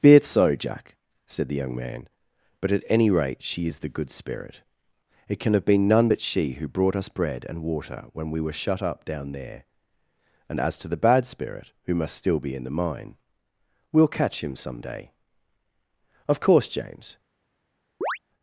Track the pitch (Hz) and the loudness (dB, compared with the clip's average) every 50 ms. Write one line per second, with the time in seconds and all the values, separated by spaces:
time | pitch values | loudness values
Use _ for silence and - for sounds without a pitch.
0 | - 143 147 143 139 - - 107 92 80 73 - - 57 52 - _ - _ _ | 12 12 10 10 8 4 2 4 4 4 2 -2 -4 -8 -8 -10 _ -20 _ _
1 | _ _ _ _ _ _ - - 76 64 71 69 69 64 62 62 62 60 58 58 | _ _ _ _ _ _ -6 -6 -4 -4 -4 -6 -4 -6 -6 -8 -8 -8 -10 -10
2 | 62 _ _ _ _ _ _ _ _ _ _ _ - 95 101 95 - - 110 117 | -14 _ _ _ _ _ _ _ _ _ _ _ -2 -2 -2 -2 0 0 2 4
3 | 113 107 95 85 71 67 65 _ - - - 85 85 82 78 - - 76 - - | 4 4 4 2 0 0 -4 _ -8 -8 -6 -4 -4 -6 -6 -6 -10 -8 -6 -6
4 | 76 67 - - - 65 60 50 50 - - - _ _ _ _ _ _ _ _ | -8 -6 -8 -10 -8 -8 -10 -10 -10 -14 -16 -20 _ _ _ _ _ _ _ _
5 | _ _ _ _ _ - 107 - - 110 104 101 - - 101 101 98 101 107 113 | _ _ _ _ _ -8 -8 -2 0 2 2 2 4 4 4 4 6 4 4 4
6 | 117 113 - - - - - 98 80 69 62 71 80 69 - 92 95 95 92 98 | 6 4 2 0 0 -4 -2 -2 -2 -2 -4 -6 -8 -6 -2 0 0 0 0 -2
7 | 92 - _ - 87 78 65 62 - - - 85 78 82 80 76 69 - 62 52 | -6 -6 _ -4 -2 -2 -4 -6 -8 -10 -10 -8 -4 -4 -4 -4 -6 -8 -14 -14
8 | - - _ 78 80 80 78 80 80 78 76 - - 101 95 92 98 87 73 _ | -14 -12 _ -8 -6 -4 -4 -4 -4 -4 -6 -4 -4 -4 -2 -2 -2 -6 -6 _
9 | _ - 78 73 69 69 69 69 65 57 53 55 - _ _ _ _ _ _ _ | _ -8 -8 -8 -8 -10 -10 -10 -10 -12 -14 -16 -18 _ _ _ _ _ _ _
10 | _ _ _ _ _ _ _ _ _ _ 82 65 64 82 - - - 80 85 80 | _ _ _ _ _ _ _ _ _ _ -4 -2 -2 -2 -4 -6 -6 -8 -4 2
11 | - 113 123 131 127 - - - 67 53 50 50 - - _ _ _ - 87 85 | 4 4 4 4 2 -2 -6 -6 -6 -8 -8 -12 -16 -18 _ _ _ -2 0 0
12 | 80 76 - - - 95 82 76 67 69 65 65 62 64 71 82 87 82 71 55 | 0 -2 -4 -2 0 0 0 0 -2 -6 -8 -8 -8 -6 -4 -2 -2 -4 -4 -8
13 | 53 52 52 _ _ _ _ _ _ _ _ _ _ _ _ _ _ _ - 156 | -12 -16 -18 _ _ _ _ _ _ _ _ _ _ _ _ _ _ _ 4 4
14 | 156 147 - - 147 101 - - - 73 67 - - 67 64 57 - - 57 52 | 4 4 4 -2 -2 -2 -2 -4 -6 -6 -6 -6 -8 -8 -8 -10 -10 -10 -10 -12
15 | 50 _ _ _ _ _ _ _ _ _ _ _ _ _ _ _ _ _ _ _ | -14 _ _ _ _ _ _ _ _ _ _ _ _ _ _ _ _ _ _ _
16 | _ _ _ _ _ - 147 - - - 180 143 - - - 71 55 50 50 50 | _ _ _ _ _ -2 -2 2 4 6 6 6 4 2 -6 -8 -8 -8 -16 -16
17 | - - - _ _ _ _ _ _ _ _ _ _ _ _ _ _ _ _ _ | -16 -16 -16 _ _ _ _ _ _ _ _ _ _ _ _ _ _ _ _ _
18 | 403 - - - _ _ _ _ | -6 -6 -6 -6 _ _ _ _